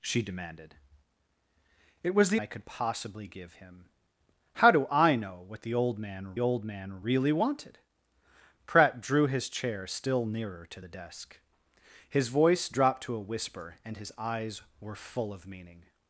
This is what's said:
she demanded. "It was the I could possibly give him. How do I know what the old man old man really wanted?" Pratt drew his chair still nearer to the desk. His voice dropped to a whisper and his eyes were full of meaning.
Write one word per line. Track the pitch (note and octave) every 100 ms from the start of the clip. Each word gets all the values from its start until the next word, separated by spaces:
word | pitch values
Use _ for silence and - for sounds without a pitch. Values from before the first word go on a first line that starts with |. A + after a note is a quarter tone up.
she | - A#2+
demanded. | G2+ F2+ F2 E2 D#2 - _ - _ _ _ _ _ _ _ _ _ _
"It | F3
was | G3 G3
the | G#3+
I |
could | G#2+ A2
possibly | - - A#2 - A2+ G2+ G2
give | F#2+ F2
him. | - F#2 F2+ F2 _ _ _ _ _ _
How | - A#3
do | E3+ C3
I | C#3+ D#3+
know | B2 G2+ F2+ F#2
what | G#2+
the | A2+
old | A#2+ B2 G#2+
man | G#2 F#2+ F#2+ F#2+
old | A#2+ B2
man | G#2+ G2+ F#2+ F#2
really | G#2+ C3 C#3
wanted?" | D#3 A#3+ D4 - - _ _ _ _ _ _ _ _ -
Pratt | E3 C#3+ B2
drew | A2 D3 C#3+
his | C3+ -
chair | - B2 G#2 F#2+
still | - C3+ C3 A2+
nearer | A2 A2 F2 E2
to | -
the | F2+
desk. | F#2 E2+ - - - _ _ _ _ _ - _
His | C#3+ A#2+
voice | C3+ D#3+ F3 -
dropped | B2 C3 B2+
to | -
a | A2+
whisper | G2+ A2 - - E2+ E2
and | A2+ G#2+
his | G2+ -
eyes | A2 A2+ A2 G#2 - _
were | G#2
full | G2+ - - G#2+
of | G2 F2+
meaning. | F#2 F2 F2 E2 _